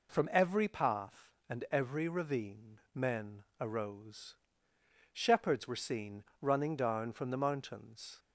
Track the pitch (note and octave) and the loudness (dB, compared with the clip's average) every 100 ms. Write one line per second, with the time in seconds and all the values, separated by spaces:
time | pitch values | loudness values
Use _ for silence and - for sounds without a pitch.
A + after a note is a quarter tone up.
0 | _ - C3+ F#3 F3+ G3+ G#3+ - C3+ G#2 | _ 0 4 4 4 4 0 2 2 2
1 | G2 - - _ _ A#2+ A#2 C#3+ B2+ C#3+ | -4 -14 -20 _ _ -6 0 0 0 -2
2 | E3 F3 D#3 C3+ G#2 G#2 A2 A2 _ C3 | -2 -2 0 -2 -2 -12 -18 -20 _ -2
3 | B2+ A#2 G#2 G#2 - _ A#2 A2+ G#2 G2+ | 0 0 -4 -12 -18 _ -2 -2 -2 -6
4 | G#2+ G#2 - - _ _ _ _ _ _ | -14 -16 -16 -18 _ _ _ _ _ _
5 | _ - - A3+ - C3 - A#2+ - A#2+ | _ 0 6 6 6 0 0 -6 -2 -4
6 | G#2 G2+ - _ C#3 C#3 D3 D3+ A#2+ A2 | -4 -10 -14 _ 2 2 2 2 2 2
7 | A#2 A2 B2+ C3 C#3+ C#3+ - A2 A2+ A2+ | -4 -6 -4 0 0 -2 -8 -14 -14 -14
8 | - - _ | -14 -16 _